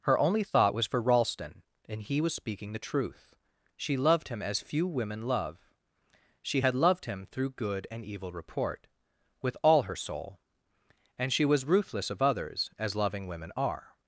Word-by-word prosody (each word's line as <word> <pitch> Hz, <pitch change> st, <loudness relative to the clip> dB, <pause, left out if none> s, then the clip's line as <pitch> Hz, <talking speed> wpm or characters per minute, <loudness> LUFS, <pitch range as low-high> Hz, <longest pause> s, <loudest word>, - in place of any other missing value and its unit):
Her 135 Hz, -2 st, +4 dB
only 205 Hz, +9 st, +3 dB
thought 100 Hz, -, +5 dB
was 115 Hz, +1 st, +1 dB
for 125 Hz, -, 0 dB
Ralston, 120 Hz, 0 st, +2 dB, 0.2 s
and 110 Hz, 0 st, -7 dB
he 140 Hz, +8 st, -1 dB
was 165 Hz, 0 st, +1 dB
speaking 105 Hz, -1 st, -6 dB
the 110 Hz, -, -5 dB
truth. -, -, -4 dB, 0.4 s
She 140 Hz, -, -1 dB
loved 155 Hz, +4 st, +4 dB
him 115 Hz, -4 st, -6 dB
as 100 Hz, 0 st, 0 dB
few 160 Hz, +4 st, -1 dB
women 110 Hz, -, -4 dB
love. 120 Hz, -10 st, -3 dB, 0.7 s
She 135 Hz, -, 0 dB
had 130 Hz, -1 st, +3 dB
loved 175 Hz, +7 st, +4 dB
him 95 Hz, -1 st, -6 dB
through 130 Hz, +6 st, -3 dB
good 100 Hz, -6 st, -4 dB
and 115 Hz, -1 st, -8 dB
evil 100 Hz, -3 st, -8 dB
report, 85 Hz, -2 st, -5 dB, 0.5 s
with 130 Hz, -1 st, -2 dB
all 155 Hz, -3 st, +8 dB
her -, -, -7 dB
soul. -, -, -7 dB, 0.8 s
And 130 Hz, +1 st, 0 dB
she 155 Hz, -, +4 dB
was 145 Hz, -2 st, +4 dB
ruthless 165 Hz, -, +2 dB
of -, -, -7 dB
others, 135 Hz, -1 st, +1 dB
as 110 Hz, -2 st, -2 dB
loving 100 Hz, -2 st, -1 dB
women 85 Hz, -2 st, -9 dB
are. -, -, -3 dB
125 Hz, 180 wpm, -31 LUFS, 105-145 Hz, 0.8 s, all